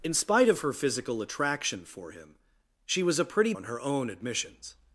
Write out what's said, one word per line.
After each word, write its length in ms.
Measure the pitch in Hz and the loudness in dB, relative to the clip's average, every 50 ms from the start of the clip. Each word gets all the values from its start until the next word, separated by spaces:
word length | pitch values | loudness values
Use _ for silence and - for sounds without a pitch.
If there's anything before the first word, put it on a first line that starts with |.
| - | -4
In 100 | 160 160 | 0 0
spite 360 | - - - 208 240 254 226 | 0 2 4 6 6 8 6
of 120 | 190 - | 6 4
her 120 | - 143 127 | 0 -2 -2
physical 480 | - 147 135 117 123 120 - 120 110 | 0 -2 0 0 -2 -4 -4 -4 -4
attraction 640 | 104 - - - 147 143 143 139 - - - 95 85 | -4 -6 -2 -2 0 0 0 -2 -2 -6 -6 -6 -12
for 260 | - - 98 90 82 | -14 -16 -14 -14 -14
him, 240 | 80 85 78 78 76 _ _ _ _ _ _ _ _ _ _ | -14 -16 -18 -20 -20 _ _ _ _ _ _ _ _ _ _
she 180 | - - 185 185 | -4 0 2 2
was 160 | 175 160 147 | 4 4 2
a 60 | 165 | 0
pretty 280 | - - 208 220 233 214 | 2 2 2 2 2 2
on 120 | - - | -2 -6
her 160 | 110 120 120 | -8 -8 -4
own 280 | 127 139 143 139 127 117 | -2 0 0 0 0 -2
admissions. 680 | 98 - 113 123 110 - - - - _ - - - _ _ _ | -6 -6 -6 -4 -4 -4 -6 -6 -12 _ -18 -18 -18 _ _ _